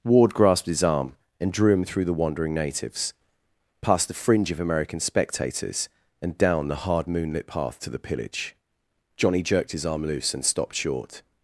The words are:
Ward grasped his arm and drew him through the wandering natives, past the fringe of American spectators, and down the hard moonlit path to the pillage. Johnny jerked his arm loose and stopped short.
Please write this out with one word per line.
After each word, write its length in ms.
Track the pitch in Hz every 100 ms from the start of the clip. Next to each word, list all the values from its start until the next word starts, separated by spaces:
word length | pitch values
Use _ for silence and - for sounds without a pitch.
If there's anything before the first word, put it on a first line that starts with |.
Ward 300 | 117 123 117
grasped 340 | - 104 90 -
his 160 | 78
arm 320 | 87 76 65 - _ _
and 140 | 92
drew 200 | 90 107
him 120 | 95
through 200 | 90 98
the 80 | 87
wandering 400 | 82 80 76 80
natives, 600 | 80 76 - 57 - - _ _ _ _ _ _ _
past 260 | - 90 -
the 60 |
fringe 380 | 92 - 110 90
of 80 | 80
American 400 | 85 80 76 80
spectators, 880 | - 104 - - 65 - 50 - - _ _ _
and 160 | 87 82
down 300 | 92 82 71
the 80 |
hard 340 | 71 92 85 80
moonlit 400 | 85 80 78 -
path 320 | 82 64 -
to 100 | -
the 100 | 60
pillage. 560 | - 65 53 - - _ _ _ _ _ _ -
Johnny 260 | 101 90
jerked 280 | 85 92 -
his 140 | 80 80
arm 200 | 78 78
loose 280 | 71 -
and 120 | 67 -
stopped 300 | - - -
short. 460 | 80 65 - - _ _